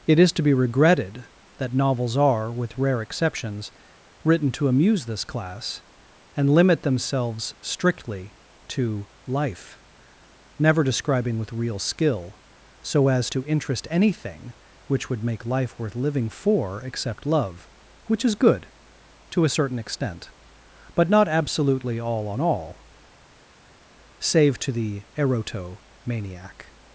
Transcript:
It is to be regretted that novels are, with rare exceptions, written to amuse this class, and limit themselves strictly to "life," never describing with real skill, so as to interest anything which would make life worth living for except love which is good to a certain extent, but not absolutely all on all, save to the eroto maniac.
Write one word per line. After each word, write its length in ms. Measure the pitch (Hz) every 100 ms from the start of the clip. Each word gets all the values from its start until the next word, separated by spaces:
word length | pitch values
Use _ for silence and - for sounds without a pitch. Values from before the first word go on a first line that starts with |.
| -
It 120 | 156
is 120 | 180
to 100 | -
be 100 | 147
regretted 720 | 131 127 123 156 175 95 113 120 _ _ -
that 160 | 127
novels 440 | 127 135 123 123 123
are, 340 | 143 113 110
with 260 | 120 117 -
rare 240 | 135 123
exceptions, 720 | 110 - 160 - 110 104 - - - - - _
written 280 | 156 160 143
to 140 | - 139
amuse 380 | 127 185 208
this 180 | 113 107
class, 580 | - 123 92 95 - - _ - - - _
and 140 | - 139
limit 320 | 151 185 170
themselves 720 | 151 127 - 135 120 110 - -
strictly 720 | - - 180 - - 98 95 - _ - -
to 360 | - 117 107 98 - -
"life," 520 | 131 147 90 - - - - - _ - - - -
never 260 | 156 160
describing 540 | 135 120 - 131 120 113
with 160 | 107
real 240 | 113 117 101
skill, 640 | - - 156 107 87 - _ - - -
so 280 | - 147 135
as 200 | 131 120
to 180 | 131
interest 440 | 139 151 - 123 -
anything 600 | 170 214 170 101 78 120 - - - -
which 220 | 135 -
would 160 | 120
make 200 | 117 110
life 320 | 117 131 127 -
worth 200 | 113 120
living 320 | 143 139 113
for 520 | - 208 208 98 101
except 440 | 127 - - 107 143
love 420 | 156 101 87 - - - -
which 200 | - 220
is 120 | 247 208
good 320 | 240 87 - _ - - - - -
to 120 | -
a 60 | 160
certain 300 | - 139 123
extent, 520 | 113 - 117 85 - - - - - - -
but 140 | - 170
not 180 | 208 196
absolutely 720 | 160 143 - 139 131 123 117
all 300 | 117 113 107
on 100 | 104
all, 460 | 170 104 80 - - - - _ - - _ _ - _ _ - - -
save 400 | - 165 147 127
to 120 | -
the 300 | 120 110 101 - -
eroto 640 | 139 123 107 107 90 98 - - 123
maniac. 680 | 120 98 90 92 - - - -